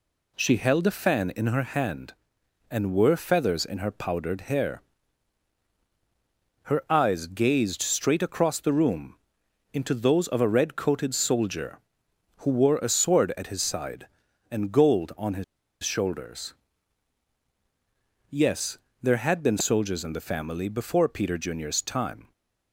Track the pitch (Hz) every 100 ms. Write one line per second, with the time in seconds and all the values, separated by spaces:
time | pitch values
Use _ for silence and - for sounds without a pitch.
0 | _ _ _ - - 113 131 151 185 -
1 | 190 135 92 - 113 127 127 143 120 69
2 | 64 - _ _ _ _ _ 117 101 95
3 | 117 165 - 180 120 82 - 98 104 -
4 | - 85 80 95 - 139 95 62 _ _
5 | _ _ _ _ _ _ _ _ _ _
6 | _ _ _ _ _ _ - 147 - 160
7 | 123 87 85 95 117 143 104 - - -
8 | - 160 180 - 165 - 156 143 156 82
9 | 65 - _ _ _ _ _ 143 131 127
10 | 123 160 180 120 117 113 156 - - 143
11 | 143 - - 120 107 85 69 - _ _
12 | _ _ _ _ 139 123 139 147 117 -
13 | - 175 95 - 95 95 - 90 69 62
14 | - _ _ _ _ 113 101 120 151 104
15 | 80 - 107 95 90 _ _ _ - -
16 | 95 76 60 60 - _ _ _ _ _
17 | _ _ _ _ _ _ _ _ _ _
18 | _ _ _ 143 147 90 - - _ _
19 | 127 120 131 180 139 104 - 110 101 90
20 | 80 80 - 85 78 82 98 107 - 175
21 | 160 - 95 87 87 82 76 - - 135
22 | 98 52 - _ _ _ _